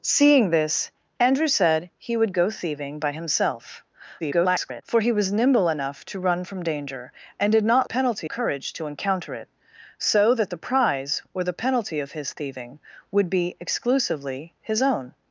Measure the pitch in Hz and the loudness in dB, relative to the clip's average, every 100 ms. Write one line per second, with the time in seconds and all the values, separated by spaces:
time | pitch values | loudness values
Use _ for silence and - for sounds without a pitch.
0 | - - 285 285 196 160 156 - - _ | -2 4 6 6 4 2 0 -4 -6 _
1 | _ _ 247 269 311 - 170 160 175 _ | _ _ 2 2 0 2 4 2 -2 _
2 | - 233 220 180 175 - 170 147 143 151 | -4 0 2 2 0 0 -6 -4 -6 -4
3 | 147 147 165 160 160 120 - - _ _ | -4 -4 -4 0 0 -2 -12 -20 _ _
4 | - - 151 160 185 180 - 120 - 233 | -20 -6 0 2 2 0 -4 -10 0 2
5 | 220 208 190 208 254 247 175 151 139 143 | 2 2 0 2 4 4 4 0 -4 -6
6 | - 196 180 175 180 190 165 151 139 131 | -10 -2 0 0 -4 -4 -4 -4 -6 -10
7 | 127 - - - 208 220 208 247 - 247 | -12 -18 -20 -2 2 4 4 2 2 0
8 | 262 208 156 - 220 139 - - 151 147 | -2 -2 -6 -4 -2 -2 -6 -8 -8 -4
9 | 196 185 165 123 107 _ _ - - _ | -2 -2 -4 -10 -10 _ _ -20 -20 _
10 | - 208 214 233 202 170 - 262 214 139 | 0 4 4 4 0 -4 -2 2 2 0
11 | 139 - _ 185 180 175 247 262 208 151 | -4 -8 _ -4 -4 -2 0 0 -2 -4
12 | 139 151 139 - 143 131 120 147 - - | -4 -6 -8 -6 -8 -8 -12 -16 -20 -20
13 | _ 202 180 180 175 - 180 - 240 262 | _ 0 2 0 0 -4 -6 -2 2 2
14 | - 151 139 131 165 _ - 220 269 180 | 0 -4 -4 -6 -10 _ -4 0 2 0
15 | 127 _ _ | -6 _ _